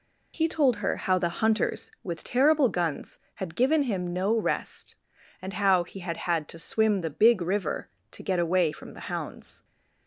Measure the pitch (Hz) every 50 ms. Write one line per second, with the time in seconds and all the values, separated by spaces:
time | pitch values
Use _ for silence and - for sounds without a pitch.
0 | _ _ _ _ _ _ - - 320 320 - - 294 262 220 202 208 - - 185
1 | - - 185 180 180 170 170 - 220 220 214 214 170 - - - - - - _
2 | _ 185 170 - - - - 247 269 302 311 311 285 220 156 175 175 160 139 -
3 | - - - _ _ _ _ - 196 165 - - 247 262 311 311 277 247 208 180
4 | 180 175 175 180 190 208 226 226 175 170 147 85 - - - - - - - _
5 | _ _ _ _ - - _ _ - 190 190 190 208 196 190 180 175 - - 196
6 | 170 175 170 - - - 170 160 160 - - 165 - - - - 220 220 208 190
7 | 160 160 151 _ 208 233 233 185 175 165 196 208 185 - - - 185 _ _ _
8 | _ _ - - - 196 185 175 175 160 180 185 175 151 - - - 151 139 -
9 | - - 180 170 151 117 - - - - - - _ _ _ _ _ _ _ _
10 | _